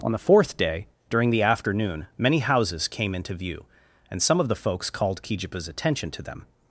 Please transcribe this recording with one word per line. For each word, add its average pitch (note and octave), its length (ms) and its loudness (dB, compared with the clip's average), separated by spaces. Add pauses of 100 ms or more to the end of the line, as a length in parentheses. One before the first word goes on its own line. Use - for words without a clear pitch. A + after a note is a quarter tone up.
On A#2 80 0
the A2+ 60 -2
fourth - 400 6
day, E2+ 300 0 (240)
during A#2 180 4
the A2+ 140 4
afternoon, G2+ 640 0 (100)
many C#3 220 2
houses A2 480 0
came G#2 260 -4
into F#2 220 -6
view, F2 300 -10 (440)
and F#2+ 120 -6
some E3 180 2
of D#3 80 2
the G#2+ 80 2
folks F#2 340 -4
called F#2+ 320 -2
Keejeepaa's F#2 460 -6
attention C3+ 440 -4
to - 120 -14
them. - 240 -14 (240)